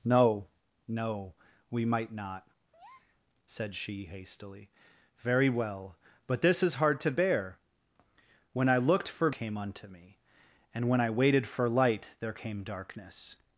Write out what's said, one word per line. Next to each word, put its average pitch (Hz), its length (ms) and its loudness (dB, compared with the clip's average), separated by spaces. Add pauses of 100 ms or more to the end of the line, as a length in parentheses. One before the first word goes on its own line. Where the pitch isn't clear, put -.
'No, 117 440 4 (400)
no; 113 480 -6 (340)
we 117 160 -2
might 113 260 0
not,' 98 360 -10 (1000)
said 101 300 -8
she 98 300 -8
hastily. 98 640 -14 (500)
'Very 127 300 4
well. 101 480 -4 (280)
But - 180 0
this 175 200 4
is 175 140 2
hard 147 260 2
to 160 80 0
bear! 123 480 -2 (920)
"When 131 160 2
I 127 100 6
looked 151 300 2
for 165 220 0
came 110 280 -6
unto 101 300 -10
me, 92 300 -20 (560)
and 120 160 0
when 123 120 4
I 117 80 2
waited 127 380 4
for 123 220 0
light 117 500 2
there 113 140 -6
came 104 300 -8
darkness." 95 760 -12 (200)